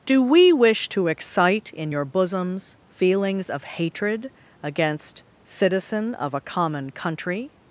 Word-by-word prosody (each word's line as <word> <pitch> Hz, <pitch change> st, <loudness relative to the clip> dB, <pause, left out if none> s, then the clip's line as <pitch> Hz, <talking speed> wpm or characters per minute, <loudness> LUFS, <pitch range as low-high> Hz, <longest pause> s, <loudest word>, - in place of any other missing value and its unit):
Do 265 Hz, 0 st, +5 dB
we 345 Hz, +8 st, +8 dB
wish 235 Hz, -9 st, +4 dB
to 195 Hz, -4 st, -1 dB
excite 180 Hz, +5 st, +1 dB
in 155 Hz, -1 st, -7 dB
your 145 Hz, -1 st, -3 dB
bosoms 185 Hz, +4 st, -3 dB
feelings 190 Hz, 0 st, 0 dB
of 140 Hz, -1 st, -7 dB
hatred 210 Hz, +9 st, -4 dB, 0.3 s
against 150 Hz, +1 st, -3 dB, 0.2 s
citizen 205 Hz, +4 st, -1 dB
of 145 Hz, -, -5 dB
a 140 Hz, -, -4 dB
common 150 Hz, -6 st, -4 dB
country? 180 Hz, -, -6 dB
185 Hz, 130 wpm, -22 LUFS, 160-215 Hz, 0.3 s, we